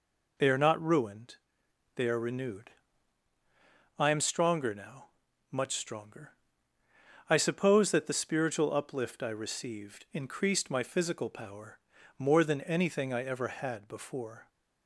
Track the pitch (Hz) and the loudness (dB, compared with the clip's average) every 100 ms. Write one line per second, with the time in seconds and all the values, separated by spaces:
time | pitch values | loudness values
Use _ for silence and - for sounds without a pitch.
0 | _ _ _ _ 139 131 151 165 160 165 | _ _ _ _ 2 6 4 2 2 2
1 | 110 104 120 - _ _ _ _ _ - | 2 -8 -18 -20 _ _ _ _ _ -2
2 | 120 117 117 127 131 98 117 _ _ _ | 0 0 -2 -4 -6 -8 -14 _ _ _
3 | _ _ _ _ _ _ _ _ _ - | _ _ _ _ _ _ _ _ _ 0
4 | 147 151 - - 170 170 127 101 101 135 | 2 2 0 2 2 2 -2 -6 -14 -20
5 | - _ _ _ _ 131 131 - - 110 | -20 _ _ _ _ -4 -4 -4 -8 -12
6 | 104 104 143 _ _ _ _ _ _ _ | -14 -20 -20 _ _ _ _ _ _ _
7 | - - - 156 - 147 202 208 185 165 | -20 -20 2 2 2 2 6 6 6 2
8 | - 143 - 156 160 156 147 143 - 139 | 2 -4 0 0 0 2 0 0 -2 -4
9 | 117 - 120 110 107 - 127 107 101 - | -4 -4 -8 -6 -6 -6 -8 -10 -12 -18
10 | - 165 135 - 196 190 - 127 123 180 | -10 -8 -8 -2 0 0 0 -4 0 -2
11 | 170 165 113 - 110 101 107 - _ _ | -2 -4 -6 -6 -12 -14 -16 -20 _ _
12 | - _ 135 160 156 143 156 170 175 - | -20 _ 4 4 4 0 0 2 2 0
13 | 135 123 131 127 120 - 135 110 104 110 | -2 -2 -4 -4 -4 -4 -6 -8 -12 -14
14 | - 139 110 113 - _ _ _ | -10 -8 -8 -14 -20 _ _ _